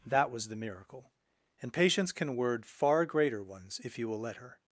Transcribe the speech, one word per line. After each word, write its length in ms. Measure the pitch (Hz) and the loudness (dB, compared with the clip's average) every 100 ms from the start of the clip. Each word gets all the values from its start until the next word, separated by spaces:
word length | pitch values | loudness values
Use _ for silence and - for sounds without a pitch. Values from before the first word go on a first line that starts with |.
"That 260 | 117 135 143 | 2 2 2
was 160 | 120 107 | -2 -8
the 80 | |
miracle, 560 | 110 110 92 98 131 131 _ _ _ _ _ | -6 -6 -8 -14 -18 -20 _ _ _ _ _
and 120 | 127 | -6
Patience 380 | 160 180 - 185 | 2 4 4 0
can 220 | - 151 | -2 -2
word 300 | 123 123 117 | 0 0 0
far 400 | - - 143 156 | -6 2 4 4
greater 400 | 165 156 147 107 | 4 4 2 2
ones 380 | 95 95 92 - | -8 -12 -12 -10
if 140 | 123 - | -8 -4
you 100 | 113 | -4
will 120 | 110 | -2
let 160 | 113 101 | -6 -8
her." 240 | 123 - _ | -16 -20 _